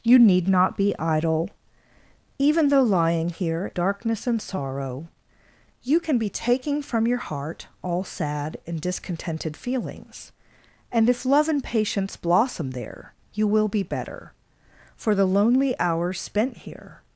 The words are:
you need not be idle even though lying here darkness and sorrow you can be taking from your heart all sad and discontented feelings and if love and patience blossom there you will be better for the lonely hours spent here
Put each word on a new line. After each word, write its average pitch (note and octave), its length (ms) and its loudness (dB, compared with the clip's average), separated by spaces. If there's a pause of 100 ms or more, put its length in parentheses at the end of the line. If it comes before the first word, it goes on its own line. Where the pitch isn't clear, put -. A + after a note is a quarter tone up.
you A#3 140 6
need F#3 300 6
not F#3 300 2
be G3+ 200 2
idle D#3+ 540 0 (880)
even D4 300 4
though C#4 120 4
lying E3+ 480 2
here E3+ 420 -4
darkness G3+ 560 -2
and A#3 120 0
sorrow C3+ 680 -6 (760)
you C#4+ 160 0
can D4+ 200 0
be A3 100 0
taking C4+ 540 -2
from A3+ 260 0
your A#3+ 100 0
heart D3 480 -8 (160)
all F3+ 220 -2
sad D3 600 -4
and E3 160 -6
discontented E3 760 -6
feelings - 760 -8 (640)
and A3+ 180 4
if B3 160 -2
love D4 220 4
and D4 160 0
patience G#3 520 -2
blossom E3+ 540 0
there - 420 -10 (220)
you G#3+ 140 0
will G#3+ 180 4
be G#3 160 0
better - 520 -6 (600)
for G#3 220 0
the F#3+ 100 4
lonely A#3 540 2
hours F3 400 0
spent A#3+ 380 -2
here - 440 -14 (140)